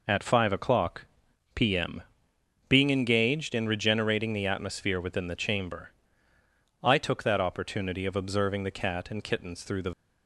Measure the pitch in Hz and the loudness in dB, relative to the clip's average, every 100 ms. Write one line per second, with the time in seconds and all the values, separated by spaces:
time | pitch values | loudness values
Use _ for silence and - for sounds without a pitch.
0 | - 101 - 120 110 95 - 120 85 - | 0 -2 4 4 4 0 2 2 2 -4
1 | - _ _ _ _ - 113 90 82 - | -20 _ _ _ _ 0 2 2 -2 -8
2 | - _ _ _ _ _ _ 135 143 135 | -16 _ _ _ _ _ _ 4 6 2
3 | 123 117 113 156 147 117 113 107 110 110 | 4 4 4 0 -2 -2 0 2 2 2
4 | 110 107 110 107 98 98 101 - 101 92 | 2 0 0 -2 -2 -2 -4 -4 -2 -2
5 | 87 98 90 85 - 104 90 82 - _ | -2 -4 -4 -4 -2 -2 -4 -10 -16 _
6 | _ _ _ _ _ _ _ _ 123 147 | _ _ _ _ _ _ _ _ 2 2
7 | - 127 120 98 92 - 90 107 95 90 | 2 -2 0 0 0 -4 -6 -4 -4 -2
8 | 95 98 95 101 101 101 95 - 98 87 | -2 -4 -2 0 0 -2 -4 -4 -4 -4
9 | - 107 - - 90 85 - 98 90 85 | -6 -10 -4 -6 -6 -14 -6 -6 -6 -8
10 | _ _ | _ _